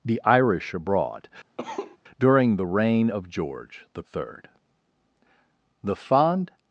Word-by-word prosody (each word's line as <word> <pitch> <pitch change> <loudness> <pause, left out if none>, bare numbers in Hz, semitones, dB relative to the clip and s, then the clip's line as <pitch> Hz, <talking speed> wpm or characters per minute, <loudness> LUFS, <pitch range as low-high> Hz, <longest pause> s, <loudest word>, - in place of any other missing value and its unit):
THE 115 -3 -2
IRISH 125 +1 +4
ABROAD, 95 +2 -3 0.9
DURING 130 -4 +5
THE 95 - -3
REIGN 115 +5 +2
OF 105 -5 -6
GEORGE 85 - -9
the - - -11
Third. - - -11 1.4
The - - -3
fond 165 +7 +2
115 Hz, 105 wpm, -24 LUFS, 100-130 Hz, 1.4 s, DURING